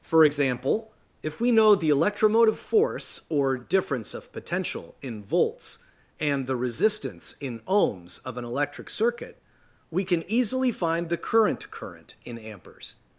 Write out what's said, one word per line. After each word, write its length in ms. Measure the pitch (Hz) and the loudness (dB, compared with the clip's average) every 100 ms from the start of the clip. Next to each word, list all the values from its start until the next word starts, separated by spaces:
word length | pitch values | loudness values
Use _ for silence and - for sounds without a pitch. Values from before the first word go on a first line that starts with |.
For 240 | - 160 | 2 6
example, 680 | 151 143 135 123 131 208 - _ _ _ | 6 4 0 0 0 -2 -4 _ _ _
if 180 | 156 - | -8 -2
we 120 | 240 | 2
know 240 | 226 214 190 | 6 6 6
the 140 | 151 | 4
electromotive 680 | 139 185 202 214 220 226 160 | 2 2 2 2 6 4 2
force 640 | - 226 135 120 - - _ | 0 2 2 0 -2 -2 _
or 280 | 147 135 131 | 0 2 0
difference 560 | 110 190 - 127 110 | 0 0 0 -4 -4
of 180 | 113 - | -8 -10
potential 640 | - - 185 180 107 85 - | -12 -6 -4 -4 -6 -10 -12
in 200 | 131 107 | -10 -10
volts 560 | 101 170 131 - - - _ _ _ _ | -2 2 2 -2 -10 -10 _ _ _ _
and 280 | 151 139 127 | -2 -2 -2
the 80 | 127 | -2
resistance 800 | 123 110 208 - 127 85 - - | 0 2 2 2 -2 -6 -6 -6
in 200 | 135 113 | -8 -8
ohms 580 | - 202 151 95 85 - 131 | 0 2 2 0 -8 -8 -6
of 120 | 120 | -8
an 80 | 120 | -6
electric 440 | 127 143 - - | -4 -4 -6 -8
circuit, 520 | - 233 233 90 - _ _ _ _ _ | -2 -2 -2 -14 -16 _ _ _ _ _
we 140 | 165 190 | -6 -2
can 180 | 170 - | -2 0
easily 420 | 226 240 254 254 | 0 2 2 0
find 380 | 185 165 165 165 | 0 -2 -2 -2
the 80 | 165 | -6
current 520 | - 226 208 131 - | 0 2 2 0 -8
current 460 | - 104 85 80 - | -12 -12 -12 -16 -14
in 140 | - 117 | -12 -10
amperes. 580 | 110 98 95 - - - _ | -10 -14 -18 -14 -14 -16 _